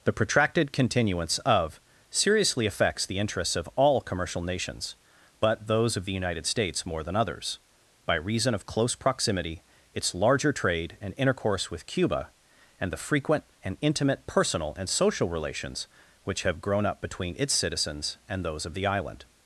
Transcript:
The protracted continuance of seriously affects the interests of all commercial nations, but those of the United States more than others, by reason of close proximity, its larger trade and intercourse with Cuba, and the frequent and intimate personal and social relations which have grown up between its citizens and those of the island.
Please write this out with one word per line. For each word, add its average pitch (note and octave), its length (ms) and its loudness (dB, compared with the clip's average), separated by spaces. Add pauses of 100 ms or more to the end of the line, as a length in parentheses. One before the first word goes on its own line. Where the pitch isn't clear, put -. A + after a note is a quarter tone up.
The G#2 100 4
protracted D3 580 4
continuance G#2+ 680 0
of F2+ 400 2 (300)
seriously G3 560 2
affects G2 400 0
the F#2+ 140 -4
interests G2 360 -2
of F2 200 -4
all C3+ 260 4
commercial F2+ 400 -4
nations, F2 540 -6 (440)
but A2 280 0
those A2+ 280 2
of F#2+ 100 -4
the G2 60 -4
United F2+ 360 -2
States F#2 400 -2
more D#2+ 160 -4
than E2+ 120 -6
others, - 440 -2 (480)
by E2+ 80 4
reason G#2+ 400 0
of G2 100 -6
close A#2+ 300 0
proximity, F2+ 680 -2 (320)
its - 220 -4
larger C3 360 4
trade E2+ 480 0
and G2+ 180 -8
intercourse A#2+ 520 0
with - 160 -10
Cuba, G2+ 460 0 (480)
and F#2 120 -2
the - 60 -6
frequent D3+ 460 0 (200)
and F#2+ 160 -4
intimate D3 460 0
personal E2 500 0
and F#2+ 140 -6
social F#3 400 0
relations D2 580 -6 (360)
which G2 180 -4
have F2 200 0
grown G2+ 260 2
up F2+ 120 -2
between F2 380 -6
its C#3 160 -2
citizens D#2+ 640 -2 (100)
and F#2+ 160 -4
those D#2 220 -4
of E2 80 -8
the F#2+ 140 -2
island. F2+ 380 -2 (200)